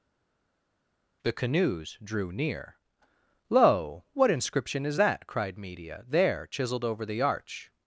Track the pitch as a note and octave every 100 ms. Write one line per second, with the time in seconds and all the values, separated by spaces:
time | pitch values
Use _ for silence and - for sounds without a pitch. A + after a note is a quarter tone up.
0 | _ _ _ _ _ _ _ _ _ _
1 | _ _ A#2+ - A#2+ D3+ F3 E2+ D#2 -
2 | G2+ A2 F2+ F#2+ D#3 E2 - _ _ _
3 | _ _ _ _ _ B3 G#3 G2+ D#2 E2
4 | _ C#4 B3+ D3 - C#3 - C#3 D3 D3
5 | G3+ G#2+ - - G2 F#2+ F#2+ F2+ E2 D#2+
6 | A#2+ D3+ F3+ E2 D#2+ - B2 A#2+ A#2 G#2+
7 | G#2+ G#2+ C#3 G2+ - - - _